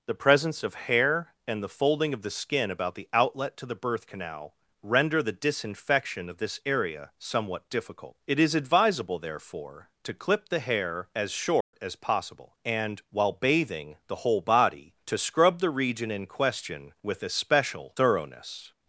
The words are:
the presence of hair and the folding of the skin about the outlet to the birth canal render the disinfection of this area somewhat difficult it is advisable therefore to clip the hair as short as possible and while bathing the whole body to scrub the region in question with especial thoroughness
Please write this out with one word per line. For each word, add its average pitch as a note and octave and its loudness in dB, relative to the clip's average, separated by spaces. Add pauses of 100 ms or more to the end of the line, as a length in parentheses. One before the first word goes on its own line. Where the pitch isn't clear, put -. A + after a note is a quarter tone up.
the A#2 -2
presence C#3+ 4
of G#2 -4
hair C#3 2 (140)
and G#2+ -2
the G2 -6
folding D3+ 2
of A2+ -6
the G2+ -4
skin B2+ -2
about F2+ -4
the G2 -12
outlet C3 2
to C3 -12
the A#2+ -4
birth A#2 -4
canal D#2+ -10 (260)
render D3 4
the A2 0
disinfection A2 -2
of F2 -14
this G#2+ -4
area F2 -4
somewhat G#2 -4
difficult - -8 (100)
it C#3 0
is D#3 4
advisable D3 2
therefore D#2 -10 (120)
to - -8
clip G3+ -2
the E3+ -2
hair F#2+ -2
as G#2 -4
short - 0
as F#2+ -8
possible E2+ -4
and A2 -4 (100)
while G2+ 2
bathing G2 -2 (100)
the G2 -8
whole A2+ 2
body F2+ 2 (120)
to A2 -2
scrub F3 4
the F3+ 0
region B2 -2
in G2 -6
question D2+ -4 (100)
with G2+ -4
especial F#2+ 0
thoroughness D#2+ 0 (180)